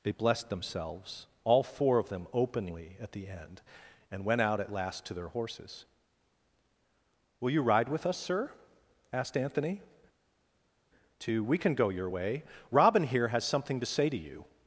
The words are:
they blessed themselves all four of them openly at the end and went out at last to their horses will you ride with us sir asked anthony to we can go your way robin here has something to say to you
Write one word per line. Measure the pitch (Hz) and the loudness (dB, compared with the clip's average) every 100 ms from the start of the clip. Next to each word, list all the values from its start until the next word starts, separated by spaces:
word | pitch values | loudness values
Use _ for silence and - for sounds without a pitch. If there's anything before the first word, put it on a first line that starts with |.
they | - | -2
blessed | 101 113 117 - | 0 2 2 -2
themselves | 95 - 92 80 87 98 - - _ | -8 -6 -6 -6 -10 -14 -16 -18 _
all | 113 123 | 4 4
four | - - 139 120 | 4 0 4 4
of | 101 | 2
them | 92 87 | -6 -4
openly | 123 127 120 92 85 82 98 | -2 0 -2 -6 -10 -12 -14
at | 113 | -12
the | 104 98 | -10 -10
end | 90 76 92 - - - - _ | -12 -14 -18 -20 -20 -20 -20 _
and | 98 | -6
went | 98 120 | 0 4
out | 107 107 | 4 2
at | 98 | -2
last | 101 92 - | -2 -4 -6
to | - | -10
their | 87 87 | -8 -6
horses | 120 113 - - - - _ _ _ _ _ _ _ _ _ _ _ _ _ _ _ | -6 -6 -8 -16 -18 -20 _ _ _ _ _ _ _ _ _ _ _ _ _ _ _
will | 123 | 0
you | 151 | 2
ride | 120 110 120 | 4 4 4
with | 156 175 | -2 -2
us | 175 | -4
sir | - 185 277 - - _ _ _ _ | -2 -2 -4 -10 -20 _ _ _ _
asked | 127 120 139 | -6 -2 -2
anthony | 135 147 151 196 - - _ _ _ _ _ _ _ _ _ _ _ _ | 0 0 -2 -6 -10 -20 _ _ _ _ _ _ _ _ _ _ _ _
to | - 113 | -2 0
we | 107 175 | 2 2
can | 185 | 2
go | 127 107 | 2 0
your | 92 92 | 0 -4
way | 90 95 139 - - - | -2 -2 -4 -8 -20 2
robin | 131 190 208 | 6 8 6
here | 143 123 117 | 2 2 2
has | 117 | 0
something | - 139 - 131 | 0 -2 -2 -4
to | 117 | -2
say | - 151 | 0 0
to | 120 | 0
you | 76 65 - _ | -8 -14 -18 _